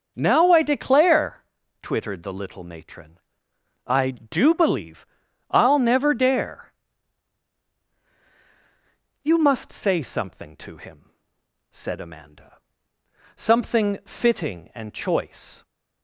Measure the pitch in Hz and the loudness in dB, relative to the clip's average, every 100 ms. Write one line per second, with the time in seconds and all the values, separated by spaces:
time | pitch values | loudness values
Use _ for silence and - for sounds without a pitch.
0 | _ - 156 269 359 330 277 294 - 277 | _ -2 0 4 6 4 4 -2 4 4
1 | 359 269 90 - _ _ _ _ - 123 | 6 4 0 -8 _ _ _ _ -4 -4
2 | 107 92 98 95 98 - 87 82 - - | -2 -8 -6 -6 -8 -10 -12 -14 -14 -20
3 | 78 85 _ _ _ _ _ _ - 131 | -20 -20 _ _ _ _ _ _ -2 0
4 | 131 127 113 160 269 330 302 127 82 80 | 0 -6 -6 2 2 4 2 0 -6 -18
5 | - _ _ _ _ 143 233 285 240 254 | -20 _ _ _ _ 2 4 4 2 2
6 | 294 240 254 262 90 78 - _ _ _ | 0 0 0 0 -4 -10 -20 _ _ _
7 | _ _ _ _ _ _ _ _ _ _ | _ _ _ _ _ _ _ _ _ _
8 | _ _ _ _ _ _ _ _ _ _ | _ _ _ _ _ _ _ _ _ _
9 | _ _ 285 330 302 262 - - 202 180 | _ _ 0 4 4 2 -6 -4 0 0
10 | 135 - 95 - 78 78 - 80 - 78 | -2 -6 -6 -10 -18 -14 -16 -14 -16 -18
11 | _ _ _ _ _ _ _ - - 90 | _ _ _ _ _ _ _ -10 -8 -6
12 | 85 78 73 73 - _ _ _ _ _ | -8 -14 -18 -20 -20 _ _ _ _ _
13 | _ _ _ - - 233 220 226 208 196 | _ _ _ -8 2 2 2 0 0 -4
14 | - - 240 226 143 87 82 120 107 - | -10 0 0 0 -4 -8 -12 -12 -10 -8
15 | - 156 80 - - - _ _ _ _ | -2 -2 -2 -14 -16 -16 _ _ _ _